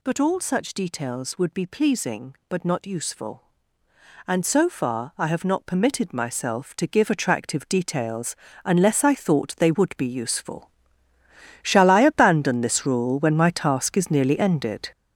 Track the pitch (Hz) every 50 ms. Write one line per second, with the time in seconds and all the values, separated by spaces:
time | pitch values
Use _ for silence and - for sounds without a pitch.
0 | _ 262 247 - 277 311 359 370 - - 269 233 - - - - 190 170 - -
1 | 151 127 123 127 131 - - - 180 165 _ 190 185 - - - 302 294 254 214
2 | - 131 110 104 123 131 - _ _ _ 185 175 - 175 180 - - 196 196 160
3 | - - - - - 107 - - _ _ _ _ _ _ _ _ _ _ _ _
4 | _ - - - - - 185 185 180 - - 285 330 359 - - 156 123 113 113
5 | 120 147 _ - 175 151 165 170 - 185 190 - _ - 185 180 208 285 - -
6 | 233 - - 120 117 120 - - - 123 113 120 139 - - - 175 - - 214
7 | 214 - 214 - - - 170 - - - - 143 - _ - 190 180 - - 139
8 | 117 113 113 113 120 - - _ - - - - _ - 180 175 185 214 214 -
9 | - 285 277 - - - 156 139 - - - _ 175 165 156 - 190 175 - -
10 | 135 123 123 131 117 - - - - - - - - _ _ _ _ _ _ _
11 | _ _ _ _ _ _ _ - - - - - _ - - 202 185 185 185 202
12 | 262 311 - - 262 202 165 156 139 139 123 120 120 113 - - - 143 131 120
13 | 120 123 131 139 156 156 156 156 165 175 170 - - 151 135 131 - - - 202
14 | 175 - 160 143 131 131 147 - 202 196 175 139 127 110 101 - - - _ _
15 | _ _ _